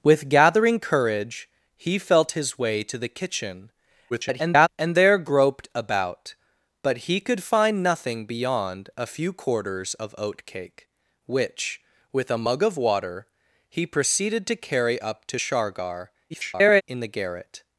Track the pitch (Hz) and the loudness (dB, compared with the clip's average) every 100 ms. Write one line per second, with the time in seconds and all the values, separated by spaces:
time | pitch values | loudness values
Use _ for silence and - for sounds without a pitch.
0 | 147 156 139 143 160 185 233 233 - 147 | 6 4 4 6 6 6 2 0 0 0
1 | 117 107 107 - - _ _ _ 170 190 | 2 -2 -6 -12 -18 _ _ _ -4 -4
2 | - 170 156 165 135 - 117 107 107 123 | 4 4 4 -4 -6 -4 -2 -2 -4 -8
3 | 117 - 185 - 104 92 101 _ _ _ | -8 -8 -8 -8 -8 -12 -18 _ _ _
4 | _ 120 - 123 160 151 160 - 165 170 | _ -6 -4 -2 4 6 6 2 2 6
5 | 190 202 147 143 139 131 - 120 104 101 | 6 4 2 4 4 2 -8 -8 -2 -2
6 | 92 - - - _ _ _ _ 135 127 | -2 -8 -18 -20 _ _ _ _ -2 -2
7 | - 190 - 233 - 220 214 208 180 165 | -2 -2 0 -4 0 2 2 2 0 0
8 | 127 113 107 117 123 123 95 95 95 - | -4 -8 -8 -6 -2 -2 -4 -8 -14 -10
9 | 120 - 170 185 - 113 98 95 95 - | -10 -6 -6 -4 -2 -2 -2 -6 -8 -8
10 | 110 - 107 - - 95 90 - _ _ | -10 -6 -8 -8 -14 -14 -14 -18 _ _
11 | _ _ - 131 117 - - - _ _ | _ _ -4 -2 -2 -4 -8 -8 _ _
12 | _ 135 123 117 117 135 214 165 117 101 | _ -6 -2 -2 0 0 0 0 0 0
13 | 95 90 - _ _ _ _ - 170 147 | -2 -12 -16 _ _ _ _ -6 -2 0
14 | 131 - 208 220 190 233 - 135 120 120 | 0 0 -2 -4 -4 -6 -2 0 0 -2
15 | 107 107 - 123 - 127 104 92 90 90 | -4 -8 -8 -8 -2 -2 -2 -6 -8 -8
16 | 90 _ _ 156 - - 202 202 - 123 | -12 _ _ -14 -10 2 6 6 2 -10
17 | 113 107 95 87 - - _ | -6 -4 -4 -6 -14 -20 _